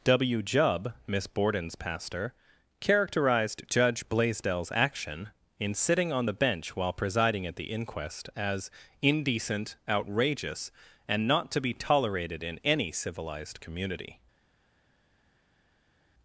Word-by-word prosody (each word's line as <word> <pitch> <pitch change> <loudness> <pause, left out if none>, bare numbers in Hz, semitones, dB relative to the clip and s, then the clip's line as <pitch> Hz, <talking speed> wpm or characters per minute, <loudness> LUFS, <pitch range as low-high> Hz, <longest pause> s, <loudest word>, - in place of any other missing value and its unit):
W. 125 -3 +5
Jubb, 100 +2 +2
Miss 100 -1 -2
Borden's 100 -5 -1
pastor, - - -5 0.5
characterized 135 - +3
Judge 120 -1 +3
Blaisdell's 110 -7 0
action 80 +8 0 0.3
in 105 -1 -2
sitting 170 - +3
on 125 -4 +1
the 105 - +1
bench 105 - 0
while 90 -1 -1
presiding 100 -1 +2
at 85 +1 -8
the - - -6
inquest 110 -9 -7
as 100 -1 -3 0.3
indecent, 130 -7 +1
outrageous 105 +7 0 0.3
and 110 +2 +1
not 155 +4 +3
to 150 - +1
be 125 -4 -1
tolerated 95 - +1
in 85 -1 -6
any 150 - +3
civilized 75 -1 -6
community. 90 +2 -7
105 Hz, 115 wpm, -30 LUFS, 95-125 Hz, 0.5 s, W